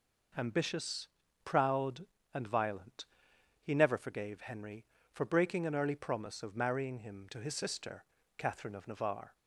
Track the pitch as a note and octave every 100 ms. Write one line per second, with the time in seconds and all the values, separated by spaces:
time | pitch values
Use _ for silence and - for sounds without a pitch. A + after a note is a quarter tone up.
0 | _ _ _ - A#2+ C#3 D#3+ E3 - -
1 | - _ _ _ - D3+ C3+ C3+ C3+ B2+
2 | F#3 _ _ - - A2+ G#2+ G2 F#2+ -
3 | - _ _ _ _ _ - D3 D3+ A#2
4 | C3 - G#2 G#2 - A2+ G#2 G#2+ - _
5 | _ - C#3 E3+ F3 F#3 E3 D3 D3 C#3+
6 | - A#2+ G#2 - A2 G#2 B2 C3 C3+ B2+
7 | G#2+ G2+ G2 A2 C3 - G2+ - - F#2
8 | _ _ _ - C3 - A2+ G2+ G2+ G#2+
9 | A2 G2+ - _